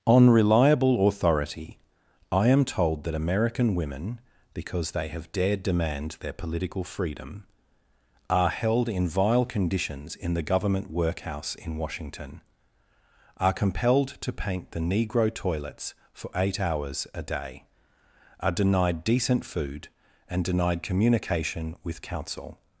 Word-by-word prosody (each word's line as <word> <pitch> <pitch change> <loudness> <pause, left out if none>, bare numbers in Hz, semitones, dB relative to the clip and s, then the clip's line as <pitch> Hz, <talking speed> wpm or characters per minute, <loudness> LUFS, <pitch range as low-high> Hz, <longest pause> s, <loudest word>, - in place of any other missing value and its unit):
On 125 +1 +10
reliable 120 +1 +6
authority 80 -5 0 0.5
I 95 +5 +4
am 135 +2 +6
told 80 - 0
that 80 - -4
American 105 +7 +1
women, 85 - -5 0.3
because 85 -2 -4
they 80 -3 -3
have 80 +1 -9
dared 100 +1 0
demand 80 -5 -2
their - - -6
political 90 +3 -4
freedom, 90 0 -7 0.8
are 90 -1 +3
held 115 +6 +1
in 90 -4 0
vile 105 +8 +3
conditions 90 - -3
in 85 - -4
the 85 - 0
Government 95 +4 0
workhouse 80 -2 -3
in 80 -1 -8
Washington; 80 -1 -8 1.0
are 95 0 +3
compelled 125 +9 +1
to 125 - -4
paint 90 -1 -5
the - - -6
negro 110 +6 +1
toilets 80 -9 -5 0.2
for - - -11
eight 95 +1 0
hours 75 -5 -2
a - - -6
day; 70 -2 -7 0.7
are - - +1
denied 90 -3 +2
decent 125 +4 +2
food 75 0 -6 0.4
and 90 0 -1
denied 90 -1 0
communication 85 -4 0
with 85 -3 -7
counsel. - - -8
90 Hz, 130 wpm, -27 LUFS, 80-110 Hz, 1.0 s, On